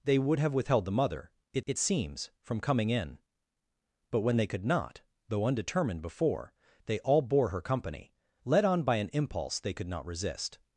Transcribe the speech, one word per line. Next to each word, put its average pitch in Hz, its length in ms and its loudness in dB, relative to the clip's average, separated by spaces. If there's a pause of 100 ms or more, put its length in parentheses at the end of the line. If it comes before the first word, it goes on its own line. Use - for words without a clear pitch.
They 135 140 4
would 139 220 2
have 147 140 2
withheld 123 320 2
the 95 60 -2
mother, 104 400 -2 (220)
it 131 120 -2
it 127 120 -2
seems, 87 540 -2 (100)
from 113 200 -4
coming 120 280 2
in. 87 300 -2 (920)
But 113 100 2
when 120 160 2
they 110 100 2
could 95 180 -6
not, 120 360 -2 (280)
though 104 160 0
undetermined 117 560 -2
before, 82 520 -2 (320)
they 110 140 -2
all 147 220 4
bore 127 280 2
her 87 120 -4
company, 95 520 -4 (320)
led 165 200 4
on 180 180 2
by 120 140 2
an 107 160 -2
impulse 95 460 -4
they 98 140 -4
could 90 140 -6
not 85 180 -6
resist. 85 540 -6 (180)